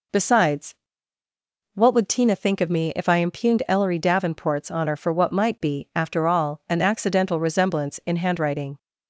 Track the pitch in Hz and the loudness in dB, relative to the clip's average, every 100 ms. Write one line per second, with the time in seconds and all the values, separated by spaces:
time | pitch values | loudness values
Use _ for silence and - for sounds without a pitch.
0 | _ 202 - 240 165 147 - - _ _ | _ -4 2 4 4 0 -8 -20 _ _
1 | _ _ _ _ _ _ _ 196 233 233 | _ _ _ _ _ _ _ 2 4 4
2 | 202 - 240 190 202 196 170 165 160 - | 0 0 2 2 0 0 0 0 -2 -2
3 | 180 175 175 - 233 226 - 190 196 170 | 0 2 0 0 0 2 2 0 0 0
4 | 180 185 185 156 160 147 - 170 156 151 | 0 0 -2 -2 -2 -2 -4 -4 -2 -2
5 | 170 165 180 185 226 233 151 143 - 170 | -2 0 0 2 -2 -2 -4 -4 -6 -6
6 | 160 170 160 175 147 151 - 170 180 214 | -4 -2 0 0 0 -6 -4 0 0 0
7 | - 185 185 165 160 175 185 165 143 - | 0 0 0 -2 0 0 0 0 -4 -6
8 | - 170 180 170 151 147 139 139 _ _ | -4 -2 -2 -2 -2 -4 -8 -12 _ _